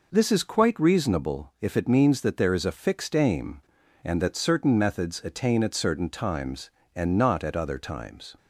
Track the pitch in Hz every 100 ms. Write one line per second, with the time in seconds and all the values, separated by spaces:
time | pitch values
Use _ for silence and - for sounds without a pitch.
0 | _ 202 220 190 - - 233 226 156 185
1 | 143 85 71 69 73 _ 104 - 101 127
2 | 143 135 107 - 95 90 92 - - 190
3 | - 156 139 78 60 71 _ _ _ _
4 | - 87 87 - - 165 147 110 104 -
5 | 87 - - - 123 117 110 - 95 78
6 | 85 - 110 78 67 65 - _ _ -
7 | 87 92 127 87 76 82 76 67 - 67
8 | 55 - - -